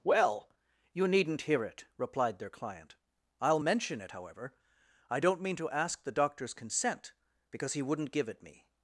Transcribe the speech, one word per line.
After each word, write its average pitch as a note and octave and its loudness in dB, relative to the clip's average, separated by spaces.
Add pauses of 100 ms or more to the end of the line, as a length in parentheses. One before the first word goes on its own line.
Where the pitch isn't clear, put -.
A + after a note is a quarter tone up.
'Well! F3+ 2 (440)
You F3+ 2
needn't F3+ 2
hear C#3 2
it,' - -10 (120)
replied A#2+ 0
their G2+ -10
client. F#2 -12 (440)
'I'll D#3 4
mention D#3+ 0
it, F#2+ -12
however. F#2 -12 (540)
I B2+ 0
don't F3 2
mean F#3+ -2
to D#3+ -4
ask D#3+ -2
the C3+ -4
Doctor's C#3 0
consent, - -4 (380)
because - -6
he C#3+ -2
wouldn't D3 -2
give C#3 0
it F#2 -14
me. D2+ -20 (160)